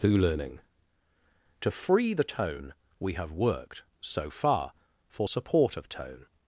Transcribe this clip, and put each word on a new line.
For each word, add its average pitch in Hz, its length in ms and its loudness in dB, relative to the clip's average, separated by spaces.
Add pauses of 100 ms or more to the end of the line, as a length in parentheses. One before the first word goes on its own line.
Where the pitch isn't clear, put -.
Through 104 160 6
LEARNING 76 440 0 (960)
TO - 100 0
FREE 220 460 2
THE 151 80 2
TONE 71 500 -4 (260)
WE 95 140 -2
have 80 180 -6
worked, 87 520 -2 (160)
so - 320 -6
far, 101 400 0 (360)
for - 220 -4
support - 480 2
of - 140 -12
tone. 65 380 -12 (200)